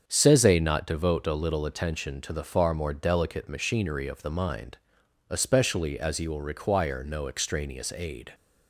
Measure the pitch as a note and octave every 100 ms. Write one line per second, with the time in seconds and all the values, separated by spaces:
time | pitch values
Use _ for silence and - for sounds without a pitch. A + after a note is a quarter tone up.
0 | _ - C#3+ D3 G#2+ F2 D#2 D2+ - D#2+
1 | F2 E2 E2+ D2+ E2 D#2 D2+ - E2+ D#2+
2 | - C#2+ - D#2 D2 G2 E2+ D#2 D2+ C#2+
3 | E2+ F2 D#2+ - - C#2+ - A#2 F2+ C#2+
4 | C#2 C#2 D2+ D#2+ F#2 A#1+ A#1 - _ _
5 | _ _ _ - - C3 B2 F#2+ D#2 C#2+
6 | D#2+ D#2 D#2+ D2+ D2 - - G2 D#2 C2
7 | C#2 D2+ C#2 - - D2+ D2 C2 - -
8 | E2+ B1 - - _ _